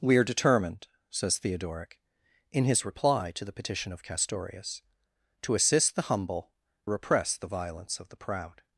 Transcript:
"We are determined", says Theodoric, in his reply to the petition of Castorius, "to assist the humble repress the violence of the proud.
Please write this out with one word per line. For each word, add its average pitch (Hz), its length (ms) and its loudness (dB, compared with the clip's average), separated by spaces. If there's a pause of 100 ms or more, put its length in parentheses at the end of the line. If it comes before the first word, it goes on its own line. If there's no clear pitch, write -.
"We 127 160 6
are 123 60 6
determined", 110 640 2 (240)
says - 260 -2
Theodoric, 85 640 -6 (500)
in 135 140 2
his 127 180 4
reply 104 500 0
to - 120 -8
the 98 80 -10
petition - 400 -6
of 87 80 -12
Castorius, 92 800 -6 (600)
"to 113 140 2
assist - 400 4
the - 120 -4
humble 92 460 -2 (340)
repress 104 500 0
the 92 160 -10
violence 87 460 -6
of 92 100 -16
the - 80 -20
proud. 90 460 -8 (160)